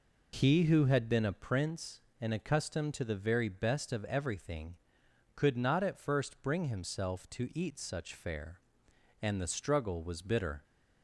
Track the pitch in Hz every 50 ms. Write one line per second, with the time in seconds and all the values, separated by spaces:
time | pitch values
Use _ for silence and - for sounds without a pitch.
0 | _ _ _ _ _ _ - - - 131 147 175 175 156 160 156 147 127 135 127
1 | 113 113 117 113 110 104 95 - - - 123 135 147 156 165 160 - - - -
2 | _ _ _ _ 113 110 110 104 _ - 147 151 - - - 165 151 151 139 -
3 | 131 110 107 95 98 110 113 120 117 107 92 - - 113 135 143 - - 127 107
4 | 101 - 120 139 147 139 104 90 - - 85 80 78 82 87 _ _ _ _ _
5 | _ _ _ _ _ _ _ - - 143 123 120 123 127 151 185 202 185 - -
6 | - - 143 143 131 - - - - 135 151 185 175 135 113 95 90 - - -
7 | 98 92 92 92 - - - - 123 131 - 151 185 160 - - - - 104 85
8 | - - - - - 87 80 73 73 80 85 _ _ _ _ _ _ - _ _
9 | _ _ _ _ - 107 104 98 90 85 - - - - 147 147 123 101 87 85
10 | 82 87 87 80 90 92 110 117 95 78 73 73 _ _ _ _ _ _ _ _